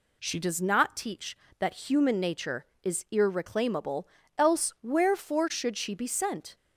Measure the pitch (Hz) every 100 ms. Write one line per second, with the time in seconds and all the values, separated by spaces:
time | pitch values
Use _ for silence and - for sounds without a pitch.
0 | _ _ - 170 175 170 185 208 302 -
1 | 233 185 - - _ _ 190 - - 285
2 | 277 208 180 165 160 127 - _ 190 170
3 | - 214 202 180 165 - 247 170 143 139
4 | - _ _ - 302 330 - _ 226 302
5 | 370 392 - 302 330 - 247 214 - 202
6 | 247 - 392 185 - - _